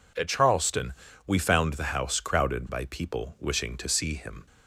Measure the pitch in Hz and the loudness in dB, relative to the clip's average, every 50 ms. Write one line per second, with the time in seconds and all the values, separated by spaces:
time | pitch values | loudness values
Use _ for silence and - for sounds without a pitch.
0 | _ - _ - 87 - - - 135 135 107 90 - - - - 62 62 - - | _ -10 _ -4 -4 -2 4 6 6 6 6 4 2 0 -2 -2 -4 -4 -8 -12
1 | - - - - _ - 98 92 - - 87 82 80 80 73 - 78 71 73 67 | -18 -20 -20 -14 _ 0 0 2 4 6 6 6 4 2 0 -2 -4 -2 -2 -2
2 | 65 64 - - - - - 80 71 65 62 60 62 62 60 62 65 65 - - | -2 -2 -4 -4 -2 0 2 2 2 2 0 -4 -6 -6 -6 -6 -6 -8 -6 -8
3 | 87 - - 58 57 - - _ 71 73 69 - - 58 60 64 - - - - | -6 -4 -4 -6 -6 -8 -10 _ -4 -2 -2 -2 -4 -6 -8 -8 -4 -2 -2 0
4 | - 80 78 69 - 53 52 64 - - _ _ _ | 0 -2 -6 -6 -8 -12 -14 -14 -18 -20 _ _ _